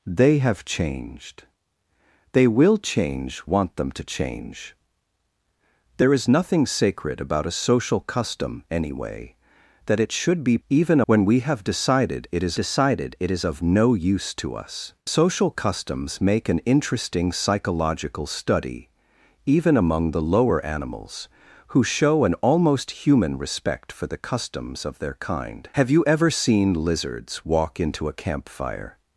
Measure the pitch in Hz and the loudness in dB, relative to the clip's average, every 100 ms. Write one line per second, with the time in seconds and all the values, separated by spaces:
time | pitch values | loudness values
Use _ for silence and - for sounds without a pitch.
0 | - 87 135 151 131 104 - - 80 67 | -6 4 4 6 2 0 -6 -4 -4 -4
1 | 58 60 - - _ _ _ _ _ _ | -10 -14 -20 -20 _ _ _ _ _ _
2 | _ _ _ 127 127 110 175 214 - - | _ _ _ 4 6 6 6 4 0 -2
3 | 78 67 65 - - 98 92 - 67 - | -2 -2 -6 -10 -2 0 0 -2 -6 -6
4 | 73 - 65 58 57 - - _ _ _ | -10 -6 -6 -6 -12 -14 -18 _ _ _
5 | _ _ _ _ _ _ _ _ _ - | _ _ _ _ _ _ _ _ _ 2
6 | 131 139 - 143 185 175 127 - 107 - | 4 4 4 2 4 0 0 2 0 0
7 | 76 64 71 78 80 - - 123 - 104 | -8 -6 -4 -2 -2 -4 2 2 2 -4
8 | - 123 110 - 65 60 _ 82 78 65 | -2 -4 -4 -6 -8 -8 _ -4 -4 -6
9 | 55 53 60 _ _ _ _ _ - 107 | -10 -10 -16 _ _ _ _ _ -2 0
10 | 110 - - 175 127 117 _ 139 170 156 | 0 -2 -2 0 2 0 _ 2 4 4
11 | 117 110 95 123 127 127 98 98 - 131 | 6 4 4 2 0 -4 -2 -2 2 2
12 | 104 64 - 85 90 101 104 - 135 110 | 0 -4 -4 -2 -2 -2 -2 0 0 0
13 | 67 - 90 90 87 80 85 98 120 110 | -4 -6 -4 -2 -2 -2 2 4 4 2
14 | 87 95 - - - 57 53 - - _ | 2 0 -4 -8 -8 -10 -12 -14 -14 _
15 | - - 175 - 185 - 107 - - 67 | -4 2 2 2 -2 0 -4 -4 -6 -8
16 | 71 - 95 110 - 85 - 139 - 123 | -8 0 0 2 0 -2 2 0 0 -6
17 | - 90 87 - - 101 - 85 80 80 | -4 -2 -2 -2 -2 -2 -2 -2 -2 -2
18 | 73 - 73 - - 92 65 60 - _ | -8 -8 -8 -6 -2 -2 -2 -12 -16 _
19 | _ _ _ _ - 156 165 139 85 80 | _ _ _ _ 2 2 4 4 4 2
20 | 82 82 80 101 123 82 71 78 64 57 | 0 -2 2 2 2 0 -2 -6 -8 -12
21 | 50 - - _ - - _ 139 113 - | -14 -16 -16 _ -20 -20 _ 0 2 2
22 | 147 156 107 85 117 165 170 135 - - | 2 4 2 2 2 4 4 2 -4 -4
23 | 147 139 80 67 69 - - 67 - - | 4 4 4 -2 -6 -4 -4 -6 -10 -10
24 | 73 76 - 120 - 73 62 65 78 - | -8 -8 -6 -6 -6 -10 -10 -8 -10 -8
25 | 76 - - 80 58 57 - - 123 156 | -10 -8 -6 -6 -6 -12 -6 -2 2 4
26 | 151 156 165 - - 107 98 82 82 80 | 4 2 2 0 2 4 4 2 0 -2
27 | 69 58 60 - 80 80 78 - 80 - | -4 -10 -12 -12 -2 0 0 -2 -4 -2
28 | 76 - - 71 - - 64 50 52 _ | -8 -6 -6 -6 -8 -10 -8 -8 -14 _
29 | _ | _